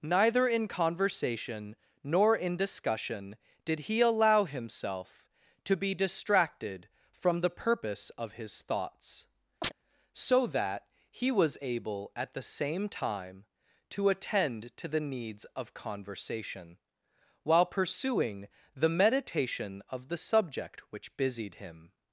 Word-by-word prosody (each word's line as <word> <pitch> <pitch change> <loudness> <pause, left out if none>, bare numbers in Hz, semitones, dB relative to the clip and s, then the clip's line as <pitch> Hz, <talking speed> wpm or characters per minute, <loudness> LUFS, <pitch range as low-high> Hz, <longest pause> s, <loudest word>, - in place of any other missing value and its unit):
Neither 220 +10 +4
in 230 -2 +1
conversation 130 - -1 0.3
nor 195 +10 +5
in 180 -4 -2
discussion 110 - -1 0.3
did 160 -1 -1
he 220 +9 0
allow 220 -3 +6
himself 115 - -5 0.4
to 195 0 +3
be 195 +1 -1
distracted 185 - +1 0.2
from 175 -1 0
the 180 0 +2
purpose 175 - -1
of 115 -2 -8
his 110 -3 -3
thoughts, - - -5 0.9
so 255 0 +5
that - - -2 0.2
he 255 +1 0
was 170 - +3
able 115 -6 -5
at - - -5
the - - -7
same 165 +8 +1
time 95 - -5 0.5
to 200 0 +2
attend 150 - 0
to 165 - -4
the 155 0 -1
needs 120 -7 -6
of - - -8
conversation, 100 -3 -6 0.7
while 165 +3 +6
pursuing 185 - -1 0.3
the 155 +4 +3
meditation 165 - +1
of 130 0 -8
the 170 - -3
subject 205 -6 +1
which - - -11
busied 115 -8 -1
him. 85 -4 -15
155 Hz, 120 wpm, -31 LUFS, -, 0.9 s, allow